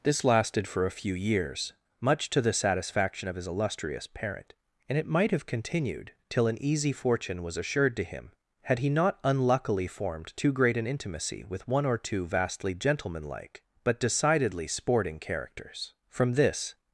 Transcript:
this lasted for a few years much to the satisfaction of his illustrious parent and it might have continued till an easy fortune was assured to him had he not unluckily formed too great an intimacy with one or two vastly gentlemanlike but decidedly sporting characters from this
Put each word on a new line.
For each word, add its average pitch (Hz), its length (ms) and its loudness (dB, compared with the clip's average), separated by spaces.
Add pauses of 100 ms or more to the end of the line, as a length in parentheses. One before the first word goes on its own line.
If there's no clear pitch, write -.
this 147 200 2
lasted 113 440 4
for 92 180 0
a - 120 -4
few 98 160 -2
years 92 600 -2 (260)
much 135 320 0
to 143 100 4
the 113 120 2
satisfaction 95 760 0
of 90 80 -4
his 90 100 -6
illustrious 90 600 -4
parent - 480 -10 (340)
and 135 100 0
it - 80 -2
might 180 240 2
have 170 160 0
continued 113 680 -4 (160)
till 117 180 4
an 113 140 0
easy 147 320 0
fortune 107 480 0
was 85 160 -6
assured 127 400 0
to 90 120 -4
him 62 220 -12 (300)
had 127 160 2
he 139 100 0
not 160 360 2
unluckily 123 600 2
formed 85 520 -6
too 143 160 2
great 120 240 4
an 113 80 -2
intimacy 95 580 -6
with - 240 -8
one 135 160 2
or 123 140 2
two 92 280 -4
vastly 92 480 -2
gentlemanlike 82 880 -4 (220)
but 117 160 2
decidedly 120 680 2
sporting 92 520 0
characters - 720 -8 (160)
from 123 240 0
this 123 440 0 (180)